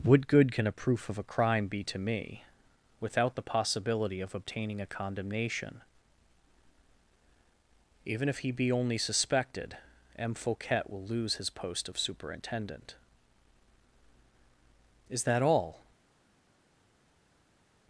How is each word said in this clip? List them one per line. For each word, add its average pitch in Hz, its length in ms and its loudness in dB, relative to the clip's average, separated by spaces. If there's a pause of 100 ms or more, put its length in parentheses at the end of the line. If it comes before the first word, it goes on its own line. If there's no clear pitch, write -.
What 135 240 8
good 143 240 8
can 113 140 0
a 104 60 2
proof - 380 0
of 104 100 -4
a 98 40 -6
crime 113 440 2
be 101 160 -4
to - 160 -6
me, 101 420 -4 (580)
without 123 360 0
the 117 80 -6
possibility 107 760 0
of 92 140 -6
obtaining 104 480 -6
a 98 60 -6
condemnation?" 101 960 -6 (2250)
"Even 120 240 -2
if 139 120 -2
he 131 120 -2
be 123 200 0
only 123 260 2
suspected, - 800 0 (380)
M. 117 180 -4
Fouquet - 540 -2
will 98 180 -10
lose 113 300 -2
his - 160 -6
post - 360 -8
of 90 120 -8
superintendent." 85 960 -8 (2000)
"Is 123 180 -4
that 120 180 4
all?" 127 420 2 (2000)